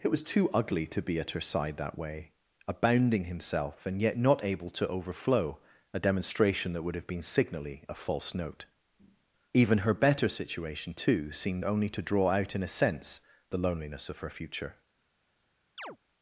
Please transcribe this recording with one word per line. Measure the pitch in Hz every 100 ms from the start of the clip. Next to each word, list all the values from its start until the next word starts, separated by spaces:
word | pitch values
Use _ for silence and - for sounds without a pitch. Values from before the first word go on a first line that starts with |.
It | 196
was | 151
too | - 208 185
ugly | 104 110 90 80
to | -
be | 92 82
at | 76
her | 85
side | - 85 76 73
that | 71 -
way, | 78 78 78 _ _ _ -
abounding | 95 117 120 123 110
himself | 87 87 - 82 73 -
and | 92 95
yet | 110 117
not | 127 139
able | 101 92 87
to | - 98
overflow, | 92 90 87 - 123 78 69 _ _ _
a | 95
demonstration | 98 95 90 - 104 92 92
that | 85
would | 85
have | 85 -
been | 87
signally | - - - 82 73 69 -
a |
false | 73 - 73 -
note. | 92 80 - - _ _ _ _ _ _ _ _
Even | 127 110 110
her | 104
better | 98 139 143 113
situation | - 92 - 82 76 -
too | 85 - 101 76
seemed | 73 98 90
only | 90 104 104
to | -
draw | 87 101 92
out | 98 98
in | 101
a | 92
sense | - 131 73 - - _ _ _
the | 90
loneliness | 90 82 76 71 -
of | -
her | 80
future. | - 82 - 69 - _ _ _ _ _ _ _ _ _ - - - _ _